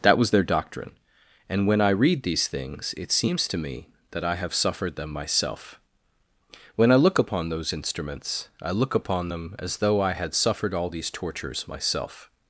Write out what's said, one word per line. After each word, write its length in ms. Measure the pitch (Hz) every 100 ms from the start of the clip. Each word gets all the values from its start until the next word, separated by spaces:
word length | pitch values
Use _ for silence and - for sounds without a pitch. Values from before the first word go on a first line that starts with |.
That 160 | 101 87
was 140 | 117
their 140 | 104
doctrine, 480 | 85 80 - - - - _ _ _ _ -
and 180 | 95 101
when 140 | 107
I 80 | 101
read 340 | 98 143 165
these 240 | 90 80 -
things 480 | 69 67 73 - -
it 140 | 87
seems 380 | - - 175 -
to 100 | 87
me 300 | 76 62 - _ _
that 120 | -
I 120 | 85 87
have 180 | 87
suffered 420 | - 95 - 92 76
them 140 | 73
myself. 720 | 73 76 - 69 55 - - _ _ _ _ _ _ _ - - -
When 160 | 113
I 40 | 131
look 220 | 175 180
upon 320 | - 95 82
those 240 | 80 82
instruments 720 | 80 71 - 73 71 - - - _
I 80 | -
look 240 | 95 131
upon 380 | 110 - 90 87
them 260 | 85 82 -
as 200 | 92 -
though 240 | 104 104
I 100 | 95
had 220 | 92 82
suffered 400 | - 117 107 104
all 160 | 87 87
these 200 | 82 78
tortures 560 | - 85 - 69 - -
myself. 640 | 73 - - 64 - - _